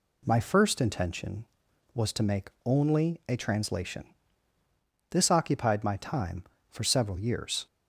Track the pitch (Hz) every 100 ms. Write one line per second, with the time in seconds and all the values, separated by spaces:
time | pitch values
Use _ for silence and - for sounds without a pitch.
0 | _ _ - 117 - 190 208 - 120 -
1 | 90 - - 98 - _ _ _ _ 120
2 | 107 - 107 101 - _ 120 139 147 151
3 | 165 165 - 123 - 107 107 92 - -
4 | - _ _ _ _ _ _ _ _ _
5 | _ - - 170 - 139 117 104 104 101
6 | - 143 87 90 - _ _ - 110 135
7 | 104 90 113 98 - - - _